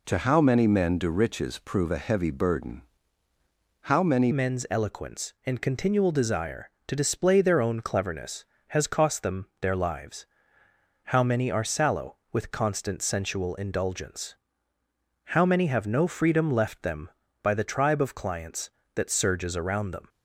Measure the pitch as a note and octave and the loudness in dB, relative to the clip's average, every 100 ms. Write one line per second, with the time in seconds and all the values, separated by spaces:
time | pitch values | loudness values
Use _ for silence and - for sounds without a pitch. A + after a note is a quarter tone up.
0 | - F#2+ G#2+ D#3 C#3+ A#2+ A2+ G#2 F2 F2 | -2 -2 2 4 6 6 6 4 4 2
1 | F2 E2+ A2+ - C2+ - - G#2+ E2+ D#2+ | 0 2 0 0 -6 -6 -4 0 0 -2
2 | - G#2+ E2+ C2+ F#2 D#2 - A#1+ _ _ | -2 0 0 0 0 0 -4 -14 _ _
3 | _ _ _ _ _ _ _ _ - C#3+ | _ _ _ _ _ _ _ _ 0 2
4 | F#3 B2+ B2 C#3 B2+ B2+ B2 A2 G#2 - | 4 4 4 2 0 -2 -2 -2 -2 -4
5 | C#2 A1+ - _ - B2+ - C3 F#3+ G#3 | -12 -10 -12 _ -6 -2 -2 -2 0 2
6 | F#3+ C#3+ A2+ F2+ D#2+ C2 - _ - C#3+ | 2 2 0 -2 -4 -10 -16 _ -8 -4
7 | C#3+ - F3+ G3 F#3 E3 A#2 A2+ - G#2 | -2 0 4 6 6 4 2 -2 -2 -2
8 | F#2+ D#2 A#1+ - _ _ _ D3+ D3 - | -2 -6 -10 -14 _ _ _ -2 0 0
9 | D#3 - G2 F#2 F#2 _ F#2+ F#2+ E2+ D2 | 0 0 -4 -6 -10 _ -2 0 -2 -4
10 | C#2+ - - _ _ _ _ _ _ _ | -12 -18 -20 _ _ _ _ _ _ _
11 | - C3 B2 B2 B2+ F#2+ A2 - D3+ F2+ | 0 2 2 0 0 -2 -2 0 0 0
12 | C2+ - _ A#2 - - A2 G2 - F#2 | -6 -16 _ -4 -4 -2 -2 -2 -6 -6
13 | - G2+ F#2+ G2 F2+ F2+ G2+ F#2 F#2 F2+ | -4 -2 -2 -4 -4 -4 -4 -2 -4 -4
14 | C#2 - - - _ _ _ _ _ _ | -12 -12 -14 -14 _ _ _ _ _ _
15 | _ _ - D#3+ F3+ F3+ F3 B2 G2+ A#2+ | _ _ -4 2 4 4 2 0 0 0
16 | F3 - D#3+ D#3+ D#3+ A#2 G#2+ - F2 D#2 | 0 2 2 2 2 2 0 -2 -6 -6
17 | - _ _ _ G#2 G#2 G#2 - C#3+ D3+ | -12 _ _ _ 0 0 -2 0 0 2
18 | C3+ - G2+ E2+ E2 - - _ _ - | -2 -2 -6 -6 -8 -10 -12 _ _ -6
19 | - - G2+ F2+ F2 F2 F2 G2+ G2+ E2 | -2 0 0 0 -2 -4 -2 -2 -4 -8
20 | - _ | -14 _